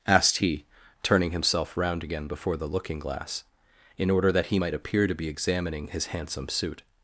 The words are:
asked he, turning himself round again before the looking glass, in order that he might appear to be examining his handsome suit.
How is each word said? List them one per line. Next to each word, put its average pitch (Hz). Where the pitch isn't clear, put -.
asked -
he, 80
turning 90
himself 85
round 87
again 76
before 78
the 78
looking 80
glass, -
in 95
order 95
that 87
he 98
might 87
appear 104
to 92
be 80
examining 78
his -
handsome 71
suit. -